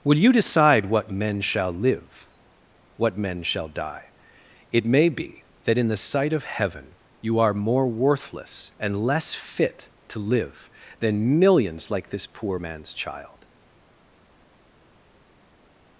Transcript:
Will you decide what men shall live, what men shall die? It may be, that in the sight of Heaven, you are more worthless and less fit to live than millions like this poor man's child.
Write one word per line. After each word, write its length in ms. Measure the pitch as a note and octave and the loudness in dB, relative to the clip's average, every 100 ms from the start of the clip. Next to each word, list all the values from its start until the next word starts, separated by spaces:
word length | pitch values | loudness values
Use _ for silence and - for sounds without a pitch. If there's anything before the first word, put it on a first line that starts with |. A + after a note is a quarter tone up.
Will 140 | C#3+ D3 | 2 4
you 160 | A3 | 6
decide 560 | A#3+ - E3 D3+ B2+ G2 | 4 2 4 6 6 4
what 220 | A2 - | 0 0
men 300 | G2 G#2+ G2+ | -4 -2 -2
shall 280 | F#2+ G#2+ F#2 | -2 -2 -2
live, 580 | F2 B2 G#2 - - - _ _ _ _ _ _ | 0 0 0 -6 -20 -20 _ _ _ _ _ _
what 240 | - A2+ F#2+ | -2 -2 -2
men 240 | G2 F2+ | -6 -4
shall 240 | E2+ F#2 D#2 | -4 -4 -6
die? 380 | E2 D#2 D2 - _ - - _ - _ | -8 -8 -10 -18 _ -20 -20 _ -20 _
It 120 | A#2 | -2
may 260 | A2 C3 E3+ | 2 2 2
be, 340 | A#2+ C#2+ - _ _ | 0 -10 -14 _ _
that 120 | - A2+ | -2 0
in 120 | A#2 | 0
the 140 | G#2+ | -2
sight 300 | - C#3 D3 | -2 -2 -2
of 120 | D3+ | -2
Heaven, 500 | - - G2 D#2 C2+ _ _ _ | -6 -4 -4 -4 -18 _ _ _
you 180 | A2+ A2+ | -2 2
are 160 | A2 | 2
more 340 | G2+ G#2 B2+ C3 | 2 0 0 0
worthless 840 | A2+ C3+ C#3 - D#2 - - - _ | 0 0 0 -4 -12 -10 -10 -10 _
and 260 | G#2 G2+ | -4 -2
less 300 | A#2 D3+ - | 0 -2 -4
fit 560 | - - - D#3+ - - _ - | -10 -10 -2 -2 -2 -20 _ -14
to 100 | A2+ | -8
live 540 | G#2 A#2+ D2+ - - - - - | 0 0 0 -10 -20 -20 -20 -4
than 380 | A2+ G#2 A2+ D3+ | 0 0 2 4
millions 540 | F#3+ F3+ G2 D#2+ - | 6 6 2 -6 -6
like 180 | G2 - | -6 -4
this 160 | G2+ | -8
poor 320 | - - G#2 F2+ | -8 -8 -6 -4
man's 380 | E2+ D#2 D2+ | -6 -10 -10
child. 520 | - - C#2+ - - _ _ _ _ _ _ _ _ _ _ _ _ _ _ _ _ _ _ _ _ _ _ _ _ _ | -10 -10 -10 -16 -20 _ _ _ _ _ _ _ _ _ _ _ _ _ _ _ _ _ _ _ _ _ _ _ _ _